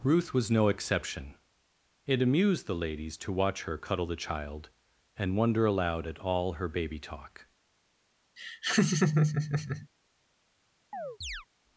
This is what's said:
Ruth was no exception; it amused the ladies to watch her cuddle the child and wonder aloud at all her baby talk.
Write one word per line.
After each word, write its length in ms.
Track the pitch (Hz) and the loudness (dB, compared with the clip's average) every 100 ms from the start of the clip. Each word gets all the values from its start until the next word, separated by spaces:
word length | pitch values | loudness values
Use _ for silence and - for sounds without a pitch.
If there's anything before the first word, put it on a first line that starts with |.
Ruth 300 | 131 170 170 | 4 2 2
was 160 | 131 107 | 0 4
no 180 | 113 107 | 4 4
exception; 680 | 98 - 90 - - 69 - _ _ _ _ _ _ - | 2 0 0 0 -8 -10 -14 _ _ _ _ _ _ -2
it 160 | 131 | 2
amused 440 | 123 147 202 175 - | 4 4 4 0 -2
the 80 | |
ladies 420 | 85 82 76 78 - | -4 -2 -4 -8 -8
to 160 | - | -4
watch 320 | 92 95 95 | 0 0 0
her 120 | - 78 | -6 -8
cuddle 300 | - 92 | -2 -2
the 100 | 87 | -2
child 540 | 82 - 78 73 76 73 _ _ _ _ - | -4 -4 -6 -6 -10 -14 _ _ _ _ -4
and 220 | 95 98 | 0 2
wonder 260 | 117 110 | 2 4
aloud 420 | 110 98 87 82 80 | 4 2 0 -2 -4
at 120 | 78 | -6
all 420 | 95 90 92 80 | 0 0 0 -2
her 80 | 87 | -4
baby 320 | 87 80 76 | -2 -4 -6
talk. 460 | - 76 - - - _ _ _ _ _ _ _ _ - - - - - 156 156 170 156 151 - - 147 - - - _ _ _ _ _ _ _ _ _ _ 762 587 440 - - 1077 _ _ | -10 -14 -14 -20 -20 _ _ _ _ _ _ _ _ -16 -16 -8 0 4 4 4 4 4 4 2 -2 -4 -4 -10 -12 _ _ _ _ _ _ _ _ _ _ -10 -10 -10 -10 -10 -14 _ _